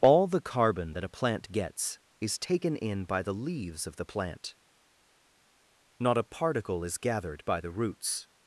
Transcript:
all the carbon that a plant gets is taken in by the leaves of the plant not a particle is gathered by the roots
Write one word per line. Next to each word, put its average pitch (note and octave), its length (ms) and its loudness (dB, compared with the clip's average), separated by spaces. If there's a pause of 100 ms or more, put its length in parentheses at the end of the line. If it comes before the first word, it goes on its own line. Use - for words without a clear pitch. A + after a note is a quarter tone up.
all D#3+ 240 10
the F3 160 0
carbon F#2 520 2
that F2+ 100 -6
a F#2 60 -8
plant - 420 -2
gets - 480 -4 (200)
is A2 200 -4
taken F3 380 0
in G2+ 280 -4
by F#2 160 0
the G2 140 -4
leaves G#2+ 500 -6
of - 120 -10
the F2+ 80 -6
plant - 500 -6 (1400)
not B2 180 4
a A2+ 60 0
particle A#2 580 -2
is E2+ 160 -6
gathered G2 460 -4
by F2+ 160 0
the E2+ 100 -8
roots G2+ 560 -4 (200)